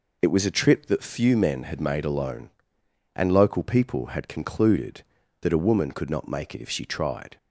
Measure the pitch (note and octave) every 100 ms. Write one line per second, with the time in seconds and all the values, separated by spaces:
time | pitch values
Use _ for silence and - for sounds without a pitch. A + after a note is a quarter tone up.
0 | _ _ F2 F#2+ G2 - - - - G2+
1 | - - A#2+ A#2+ F2 C2 B1+ D2+ D2+ C#2+
2 | D2+ C#2+ C2 A#1+ A#1 _ _ _ _ _
3 | _ - F#2 F#2+ G2+ F2+ - B2 B2+ C2+
4 | A#1+ - - - - - A2 E2+ A1 -
5 | _ _ _ _ E2+ D#2+ F#2+ A2 D2 -
6 | C#2+ D2+ - C#2+ D2+ A1 A1+ - B1+ -
7 | D2+ A1+ - - _